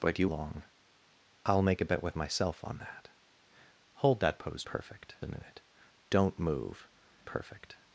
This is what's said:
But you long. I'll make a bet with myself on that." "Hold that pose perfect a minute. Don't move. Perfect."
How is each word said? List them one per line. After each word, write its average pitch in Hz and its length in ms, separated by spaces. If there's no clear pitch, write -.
But 85 160
you 92 100
long. 76 380
I'll 98 160
make 95 180
a 92 60
bet 85 160
with 87 120
myself 82 480
on - 140
that." - 320
"Hold 131 260
that 78 180
pose 78 240
perfect - 640
a - 80
minute. - 300
Don't 98 260
move. 67 500
Perfect." - 540